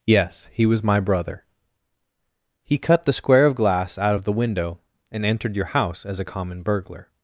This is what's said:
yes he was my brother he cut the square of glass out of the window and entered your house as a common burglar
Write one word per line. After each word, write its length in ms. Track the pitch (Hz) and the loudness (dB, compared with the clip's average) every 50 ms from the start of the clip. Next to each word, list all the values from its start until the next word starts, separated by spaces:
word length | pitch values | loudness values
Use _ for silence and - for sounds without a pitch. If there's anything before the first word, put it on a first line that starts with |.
| _ | _
yes 440 | - 110 101 87 90 - - - - | 4 4 4 4 0 -6 -18 -20 -10
he 140 | - - 113 | -2 2 2
was 180 | 110 113 110 107 | 2 2 2 2
my 160 | 107 101 101 | 2 2 2
brother 460 | 95 98 98 87 85 - 85 - _ _ _ _ _ _ _ _ _ _ _ _ _ _ _ _ _ _ _ _ _ _ _ _ _ | 2 0 0 0 -2 -6 -10 -12 _ _ _ _ _ _ _ _ _ _ _ _ _ _ _ _ _ _ _ _ _ _ _ _ _
he 140 | - 147 | -2 -2
cut 260 | 143 - - 165 165 - | -2 2 2 2 2 2
the 100 | - 131 | -2 -2
square 320 | - - - 131 131 143 | -2 2 4 4 6 6
of 100 | 147 131 | 4 2
glass 420 | 120 110 101 92 90 92 92 - | 2 2 2 2 0 -2 -6 -6
out 180 | 95 101 104 104 | -2 0 0 0
of 100 | 98 98 | 0 -2
the 80 | 107 | -2
window 480 | 104 110 120 117 107 92 85 85 85 - _ _ _ _ _ _ | -2 0 -2 -2 -2 -4 -4 -6 -8 -12 _ _ _ _ _ _
and 140 | - 110 104 | -8 -4 -2
entered 300 | 104 110 113 - 110 101 | -2 -2 -2 -4 -4 -4
your 100 | 101 92 | -4 -4
house 400 | - - 139 113 87 85 - - | -2 -2 -2 -2 -2 -4 -8 -10
as 140 | 101 98 92 | -8 -6 -6
a 60 | 92 | -8
common 360 | - - 98 90 90 90 90 | -6 -6 -8 -8 -8 -10 -6
burglar 480 | 87 107 104 98 90 - 87 90 - _ _ _ | -2 -2 -2 -2 -2 -8 -16 -18 -18 _ _ _